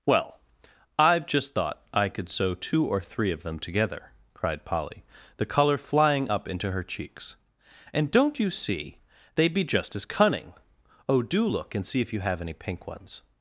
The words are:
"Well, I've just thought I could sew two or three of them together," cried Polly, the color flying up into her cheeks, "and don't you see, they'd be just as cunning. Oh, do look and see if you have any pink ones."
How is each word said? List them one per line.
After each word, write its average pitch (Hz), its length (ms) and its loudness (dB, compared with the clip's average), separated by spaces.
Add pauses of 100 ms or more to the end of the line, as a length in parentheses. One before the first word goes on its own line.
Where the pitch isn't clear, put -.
"Well, 123 340 2 (580)
I've 147 280 4
just - 280 -2
thought 82 300 -2 (100)
I 101 160 2
could 95 200 -8
sew 92 260 0
two 160 300 0
or 98 160 0
three 104 300 -2
of 80 120 -4
them 82 160 -4
together," 98 520 -4 (220)
cried 78 320 -4
Polly, - 380 -4 (340)
the 110 80 0
color 147 320 2
flying 147 520 2
up 104 200 -2
into 90 240 -2
her 92 120 -2
cheeks, - 520 -10 (580)
"and 151 180 0
don't 294 280 4
you 208 100 0
see, - 500 -6 (360)
they'd 165 180 4
be 190 100 2
just 110 320 0
as 101 100 -4
cunning. - 480 2 (540)
Oh, 131 140 4
do 208 260 0
look 98 280 -2
and 98 120 -2
see 131 140 0
if 113 120 -2
you 104 80 -4
have 90 200 -2
any 82 120 -6
pink - 340 -8
ones." 87 360 -14 (180)